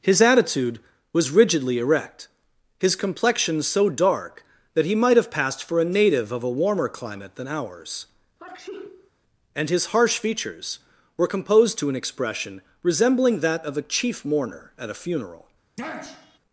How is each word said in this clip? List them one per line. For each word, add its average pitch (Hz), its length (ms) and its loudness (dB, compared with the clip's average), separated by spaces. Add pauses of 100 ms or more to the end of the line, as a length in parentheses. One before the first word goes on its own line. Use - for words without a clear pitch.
His 190 200 4
attitude 156 580 4 (340)
was 156 180 2
rigidly 151 460 4
erect 131 500 -2 (520)
his 185 160 0
complexion 175 640 0
so 202 300 2
dark 147 520 0 (300)
that 160 140 2
he 202 80 0
might 240 200 2
have 233 140 4
passed 135 340 -4
for 170 160 0
a 165 60 2
native 175 460 2
of 120 120 -6
a 123 60 -2
warmer 156 400 0
climate 98 460 -12
than 127 120 -10
ours; 104 600 -10 (1500)
and 143 140 -4
his 175 240 -2
harsh 226 240 4
features 208 640 -6 (400)
were 175 80 2
composed 214 520 4
to 143 120 -2
an 131 60 -2
expression 107 680 -6 (220)
resembling 226 580 2
that 160 240 0
of 143 100 -6
a 147 60 -2
chief - 420 -4
mourner 143 540 -2
at 120 120 -10
a 101 40 -8
funeral. 107 560 -8 (1040)